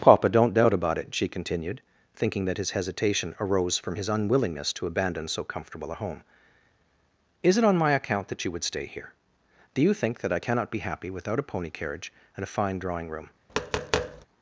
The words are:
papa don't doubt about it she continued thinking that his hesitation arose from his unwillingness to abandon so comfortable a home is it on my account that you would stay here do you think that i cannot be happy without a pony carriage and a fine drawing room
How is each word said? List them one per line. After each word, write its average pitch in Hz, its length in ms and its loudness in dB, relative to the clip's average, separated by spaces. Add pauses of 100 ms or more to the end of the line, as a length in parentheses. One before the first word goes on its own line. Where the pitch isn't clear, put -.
papa 107 280 8
don't 113 260 4
doubt 113 180 6
about 85 240 0
it - 160 -8
she 98 140 0
continued 90 560 -6 (320)
thinking 104 300 -2
that 92 120 -2
his 95 140 -4
hesitation 98 680 -2
arose 92 380 2
from - 200 -6
his 98 120 -6
unwillingness 104 640 0
to - 160 -6
abandon 85 400 -2
so 80 160 -6
comfortable 78 480 -10
a 82 60 -6
home 87 280 -8 (1200)
is 185 160 6
it 233 80 4
on 190 140 6
my 151 140 4
account 104 340 0
that - 180 -8
you 95 60 0
would 82 120 -4
stay 71 220 -4
here - 300 -14 (580)
do 127 80 0
you 196 140 4
think 113 260 -2
that 90 120 0
i 87 60 0
cannot 120 320 0
be 107 100 -4
happy 87 320 -6
without 104 280 -4
a 139 80 -6
pony 87 240 -6
carriage 78 420 -8 (220)
and 101 80 -8
a - 140 -6
fine 98 200 0
drawing 87 320 -6
room 78 220 -10 (1120)